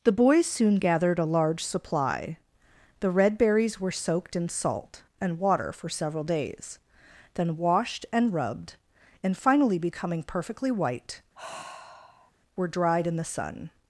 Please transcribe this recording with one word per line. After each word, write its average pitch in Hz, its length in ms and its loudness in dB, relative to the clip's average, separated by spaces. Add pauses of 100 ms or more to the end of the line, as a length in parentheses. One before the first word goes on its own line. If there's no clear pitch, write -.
The 233 80 6
boys 262 360 6
soon 208 300 2
gathered 175 420 2
a 165 60 2
large 160 380 0
supply; - 760 -4 (640)
the 190 100 0
red 196 260 4
berries 220 420 2
were 185 120 -4
soaked - 440 -4
in 170 140 -2
salt - 540 -6 (160)
and 175 180 -4
water 180 340 0
for - 180 -10
several 156 340 -4
days, 151 560 -4 (560)
then 170 200 0
washed 175 560 0
and 233 220 2
rubbed, 123 440 -4 (480)
and 190 120 0
finally, 262 400 4
becoming 170 460 -4
perfectly 226 480 -4
white, 143 500 -4 (1300)
were 180 140 -2
dried 170 400 2
in 165 80 -2
the 165 80 -4
sun. - 460 -8 (180)